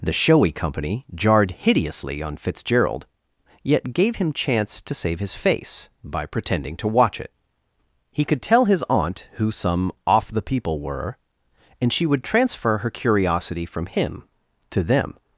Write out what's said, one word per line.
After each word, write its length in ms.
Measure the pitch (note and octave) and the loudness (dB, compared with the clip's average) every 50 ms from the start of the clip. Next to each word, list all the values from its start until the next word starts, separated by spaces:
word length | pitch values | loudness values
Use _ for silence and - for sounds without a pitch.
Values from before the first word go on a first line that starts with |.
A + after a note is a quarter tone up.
The 100 | E2 E2 | -2 -2
showy 400 | D#2+ - - - D#3+ D#3 A2 E2 | -2 0 4 6 6 6 6 4
company 540 | D2 - - D#2 C#2 - D2 D2+ G2 B2+ - - - | 2 -2 -4 -4 -4 -4 -4 -4 -4 -6 -6 -12 -8
jarred 380 | E2 G#2 G#2+ A2 G#2+ G#2 F#2 | -2 2 4 4 4 4 2
hideously 720 | F#2 - - A3 A#3+ C#3 E2 D2+ - - - C#2 C#2 D2 D2+ | -2 0 2 2 2 2 0 -2 -6 -8 -6 -6 -6 -6 -6
on 140 | D2+ D2 | -6 -8
Fitzgerald, 680 | - - F#2 D#2+ - - - A#2+ B2 G2+ A#1+ A1+ - - _ _ _ _ _ _ _ _ _ _ _ _ | -6 -6 -6 -6 -4 -2 2 2 4 4 2 0 -6 -10 _ _ _ _ _ _ _ _ _ _ _ _
yet 300 | C3+ D3 - - C3 A#2+ | 0 0 0 0 -2 0
gave 240 | - F#3+ A#3 A3+ | 0 0 0 0
him 180 | - F#3+ D#3+ | -2 -2 -2
chance 480 | C#3+ - - - B2 A2 G#2+ - - - | -2 -2 -2 0 2 0 0 -2 -4 -10
to 140 | _ - C#3+ | _ -6 -6
save 240 | - - F2 E2 E2+ | -2 -2 -2 -2 -2
his 160 | G2+ F#2+ - | -4 -6 -6
face 540 | - - G3 C#3+ - - - - - - _ _ _ - | -2 0 0 0 0 -4 -8 -8 -10 -10 _ _ _ -12
by 200 | D2 D2+ D#2+ D2+ | -6 -6 -6 -6
pretending 520 | - - - - - F#2 D#2 C2 C#2 D#2+ | -4 -6 -6 -2 -2 -2 -2 -2 -6 -8
to 100 | - - | -4 -4
watch 320 | G#2+ A2 B2 B2 G2+ - - | 0 4 4 2 2 0 -8
it. 140 | - - _ _ _ _ _ _ _ _ _ _ _ _ _ _ _ _ | -14 -14 _ _ _ _ _ _ _ _ _ _ _ _ _ _ _ _
He 140 | _ - D3 | _ -4 0
could 160 | - D#3 B2 | 0 0 -2
tell 240 | - - A3 B3 B3 | 4 4 4 4 6
his 200 | G3 G3+ E3 - - | 4 2 2 2 2
aunt 380 | B2+ G#2 D2+ E2+ F2+ - - - | 2 2 2 0 -4 -8 -14 -18
who 180 | - - A2 A2 | -4 -2 -2 -2
some 400 | G#2+ - - F#2 E2+ F2+ F#2 F2+ - _ _ | 0 0 0 2 2 2 0 0 -4 _ _
off 240 | D#2+ G2 A2+ - - | 2 2 2 2 0
the 100 | A2 G#2+ | -4 -4
people 380 | - - C3 B2 - E2+ D#2+ D2 | -2 -2 -4 -2 -2 -2 -4 -4
were, 380 | C#2+ C#2+ C#2 C2 C#2 F#2+ B2+ _ _ _ _ _ _ _ _ _ _ _ _ _ | -4 -6 -6 -4 -6 -8 -8 _ _ _ _ _ _ _ _ _ _ _ _ _
and 120 | B2 A#2+ | -2 0
she 140 | - - E3+ | 0 0 2
would 160 | D#3 C#3+ C3+ | 2 2 0
transfer 560 | - - - A3+ C4 B3 - - - A#2 G#2+ G#2 | 0 0 2 2 2 2 -2 -2 0 0 0 0
her 120 | G#2 A#2 | -2 -6
curiosity 760 | - - - B2 G#2+ G2+ F#2 F2 E2+ F2 - - F2 E2+ E2+ | -6 -2 2 2 4 4 4 2 0 0 -2 -4 -6 -6 -6
from 220 | - - E2+ E2+ | -6 -6 -6 -6
him 360 | - - - D3 D#2+ - - - _ _ _ _ _ _ _ _ _ | -4 -2 -2 -2 -2 -6 -10 -16 _ _ _ _ _ _ _ _ _
to 120 | - G2 | -2 -2
them. 340 | E2+ E2+ B2 C#3+ F#2 - - _ _ _ _ | 0 2 2 0 0 -2 -8 _ _ _ _